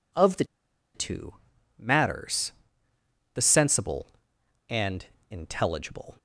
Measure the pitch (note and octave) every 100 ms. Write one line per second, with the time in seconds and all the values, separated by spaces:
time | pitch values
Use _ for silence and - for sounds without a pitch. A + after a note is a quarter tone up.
0 | _ D#3+ F#3+ F#3 - _ _ _ _ -
1 | - - - - _ _ _ _ A2+ D3
2 | C3 - - - - _ _ _ _ _
3 | _ _ _ - - D#3+ D3 - F#2 C#2+
4 | - _ _ _ _ _ _ A#2 G2 F#2
5 | - _ _ F#2 D#2+ - F2+ D#2 - -
6 | - -